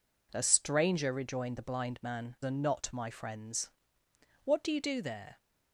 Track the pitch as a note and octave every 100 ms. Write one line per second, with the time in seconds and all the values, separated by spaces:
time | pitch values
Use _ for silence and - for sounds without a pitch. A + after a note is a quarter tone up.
0 | _ _ _ A2 A#2 - - D3 F3 F3+
1 | C#3 C3 C3 C3 B2 B2 B2 B2+ B2 A#2+
2 | B2 A#2+ A#2 B2 C3 C3+ C#3+ C3 - B2
3 | A2+ - A2+ A2 A2 A2+ - _ _ _
4 | _ _ _ _ - D4+ - D4+ C#4+ C4
5 | D3+ G#2+ G2 - _ _ _